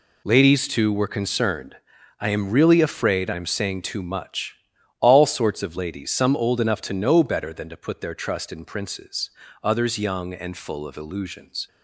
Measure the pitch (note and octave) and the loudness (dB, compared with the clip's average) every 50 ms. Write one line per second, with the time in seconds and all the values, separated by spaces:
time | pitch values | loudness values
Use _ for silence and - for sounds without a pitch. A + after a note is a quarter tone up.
0 | _ _ _ _ _ F#2+ A2 C3 C#3 C#3 C#3+ C3 - - - A#2+ G#2+ G#2+ G#2 G2+ | _ _ _ _ _ 4 6 8 8 8 6 4 2 -2 0 2 2 2 2 0
1 | G#2 F#2+ - G2+ G2+ - - - B2 G2+ E2+ D2 C2 C2+ - - _ _ _ _ | -2 -2 -2 -4 -4 -4 -2 0 0 0 0 -4 -8 -14 -20 -20 _ _ _ _
2 | - _ _ _ - G#2+ G#2 G#2 G2+ G2 G#2+ C3 D#3+ E3 E3+ E3+ D#3 C#3+ - - | -20 _ _ _ -4 -2 -2 -2 -2 2 4 4 6 6 6 6 4 2 0 0
3 | - G#2+ G2 F#2+ F#2 - F2+ F2 F2 - - - G#2+ G2 F#2+ F#2 F2+ - - G#2 | 2 2 2 2 0 -2 -4 -6 -4 -6 -4 -2 -2 -2 -2 -4 -8 -6 -6 -6
4 | F#2 F2 F#2+ F#2 - - - - - - - _ _ _ _ _ _ _ _ _ | -6 -4 -6 -8 -8 -8 -10 -10 -10 -10 -14 _ _ _ _ _ _ _ _ _
5 | - A#2+ C3 C#3+ D3+ - - - A#2+ G#2+ G2+ - G2+ E2+ E2 F2+ F#2 E2+ D#2+ D2 | 6 8 8 8 6 6 2 0 0 0 0 -2 -8 -6 -6 -6 -6 -6 -8 -10
6 | C#2 - - - C3 B2+ C#3 A2 A#2 A#2+ B2 A2+ A2+ A2+ G#2+ - - - G2+ F#2+ | -10 -8 -2 0 2 2 2 2 0 -2 0 0 0 0 0 -2 -4 -6 -4 -2
7 | G2+ A#2+ D#3 E3+ D3+ A#2+ G2+ E2 D#2 D#2+ D#2+ - D#2+ E2 D#2+ _ - - - _ | 0 4 4 4 4 2 -2 -4 -4 -6 -10 -10 -10 -12 -12 _ -8 -8 -8 _
8 | - E2+ E2 - - - F#2 F2 - - F2+ E2 D#2+ - - G#2 G2+ - - - | -6 -8 -8 -6 -6 -6 -6 -6 -6 -10 -12 -12 -12 -8 -8 -8 -6 -6 -10 -14
9 | - - - - - - _ - - - - _ - G#2+ A2 A2+ A#2+ A#2 G#2+ G#2 | -14 -12 -10 -10 -10 -10 _ -20 -20 -20 -20 _ -2 0 2 2 0 -2 -2 -2
10 | G#2 G2+ F#2+ F#2 F2+ F2+ F2+ - - F2+ F2+ - - - D#2+ D2 D2 D2 C#2+ D2+ | -2 -2 -2 -4 -4 -6 -8 -8 -8 -10 -10 -10 -8 -8 -8 -6 -8 -10 -10 -10
11 | D#2 D#2 F2+ G2+ F#2+ F2+ - - - _ _ - - _ _ _ | -10 -8 -6 -6 -6 -8 -10 -16 -20 _ _ -12 -12 _ _ _